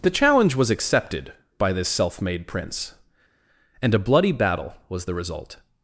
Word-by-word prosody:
The 185 Hz, -, +3 dB
challenge 250 Hz, -, +5 dB
was 130 Hz, -3 st, +2 dB
accepted 105 Hz, -, 0 dB, 0.3 s
by 95 Hz, -2 st, +2 dB
this 90 Hz, -1 st, -2 dB
self 90 Hz, -, -1 dB
made 85 Hz, -2 st, -5 dB
prince, -, -, -7 dB, 0.9 s
and 125 Hz, -3 st, +1 dB
a 115 Hz, -, +5 dB
bloody 150 Hz, -, +4 dB
battle 110 Hz, -, -1 dB, 0.2 s
was 90 Hz, -1 st, -7 dB
the 90 Hz, -, -4 dB
result. 85 Hz, -1 st, -9 dB
105 Hz, 165 wpm, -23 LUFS, 90-150 Hz, 0.9 s, challenge